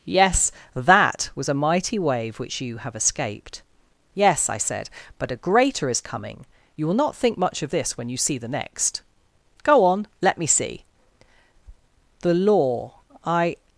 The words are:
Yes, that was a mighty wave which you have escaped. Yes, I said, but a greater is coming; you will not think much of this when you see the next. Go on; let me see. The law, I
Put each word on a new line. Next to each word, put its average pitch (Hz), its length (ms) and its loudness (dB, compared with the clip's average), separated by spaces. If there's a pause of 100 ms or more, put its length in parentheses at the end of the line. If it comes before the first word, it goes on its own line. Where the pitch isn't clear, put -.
Yes, 180 480 2 (240)
that 160 600 4
was 139 120 -6
a 147 60 0
mighty 165 460 0
wave 120 400 -2
which - 220 -8
you 120 160 -8
have 113 180 -10
escaped. - 640 -4 (520)
Yes, 190 360 2
I 107 80 -6
said, 101 320 -6 (300)
but - 120 -6
a 127 40 -4
greater 208 540 2
is 120 120 -2
coming; 110 440 -12 (300)
you 151 120 -4
will 175 80 0
not 285 200 0
think 240 220 0
much 180 240 -2
of 147 100 -6
this - 280 -2
when 120 120 -8
you 127 80 -6
see 143 200 -2
the 117 100 -8
next. - 540 -4 (640)
Go 285 200 6
on; 185 240 2 (140)
let 185 160 2
me 165 100 -4
see. - 360 -2 (1400)
The 175 120 2
law, 160 600 2 (320)
I 170 340 0 (180)